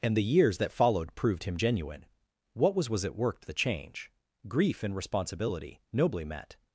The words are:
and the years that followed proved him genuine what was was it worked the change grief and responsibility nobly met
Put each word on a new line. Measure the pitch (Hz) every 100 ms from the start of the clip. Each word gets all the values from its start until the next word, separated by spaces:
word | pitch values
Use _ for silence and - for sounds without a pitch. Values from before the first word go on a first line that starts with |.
and | 120 107
the |
years | 104 165 139 90
that | 104
followed | - 120 98 80
proved | - 120 90
him | - 87
genuine | 113 107 73 73 - _ _ _ _
what | 110 170
was | 190 127
was | 107
it | 92 -
worked | 120 - -
the |
change | 78 - 85 - - - _ _ _ 104
grief | 123 196 -
and | 104
responsibility | 95 - 123 90 85 113 87 78 - _
nobly | 113 165 95 78
met | 76 - - _